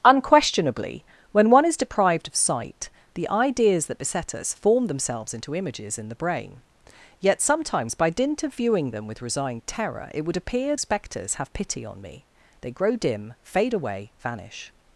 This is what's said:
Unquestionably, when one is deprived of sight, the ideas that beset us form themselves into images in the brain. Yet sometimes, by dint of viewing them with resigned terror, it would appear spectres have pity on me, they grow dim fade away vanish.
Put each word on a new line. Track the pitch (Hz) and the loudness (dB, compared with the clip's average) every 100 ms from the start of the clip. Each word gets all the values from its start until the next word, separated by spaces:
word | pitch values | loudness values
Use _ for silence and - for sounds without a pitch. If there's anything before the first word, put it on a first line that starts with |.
Unquestionably, | 240 269 - 302 - - 156 113 - - _ - _ | 8 6 8 6 6 0 0 -2 -8 -10 _ -20 _
when | 208 214 | 4 8
one | 254 | 8
is | 330 - | 6 0
deprived | - - 185 165 - | -4 2 2 2 -2
of | |
sight, | - - 131 110 - - _ _ | -2 0 0 -6 -14 -18 _ _
the | - 165 | -8 -2
ideas | 208 269 254 220 175 | 0 0 4 4 4
that | - - | -2 -6
beset | - 180 160 | -6 -6 -6
us | - - - | -8 -8 0
form | 202 240 233 | 2 4 2
themselves | 135 - 117 110 | -4 -4 -6 -8
into | 117 127 | -10 -8
images | 160 185 117 104 110 | -6 -6 -8 -10 -10
in | 107 | -10
the | |
brain. | 117 170 151 98 95 _ _ - - - _ | -6 -4 -4 -8 -20 _ _ -20 -20 -20 _
Yet | 190 - | 2 2
sometimes, | - 311 - 180 117 | 2 0 0 -4 -4
by | - 165 | 0 0
dint | 165 269 294 | 2 -2 -2
of | 285 | -6
viewing | - 233 208 135 | -2 0 2 0
them | 110 | -6
with | 107 110 | -8 -10
resigned | 120 143 139 117 - | -6 -4 -4 -6 -8
terror, | - 202 113 - | -6 -6 -6 -8
it | - | -6
would | 160 175 | -4 -4
appear | - 247 277 294 | -4 -4 -2 -2
spectres | - 208 - - 92 | -2 -4 -4 -10 -8
have | - 135 | -6 -6
pity | - 196 - | -6 -8 -8
on | 110 98 | -10 -14
me, | 98 135 _ _ _ _ | -16 -18 _ _ _ _
they | 127 | -12
grow | 123 196 | -2 0
dim | 240 151 104 107 - | 2 0 -2 -8 -16
fade | - 180 240 | -4 0 0
away | 220 123 98 104 _ | -2 -4 -8 -12 _
vanish. | 123 117 95 - - _ _ | -8 -8 -14 -18 -18 _ _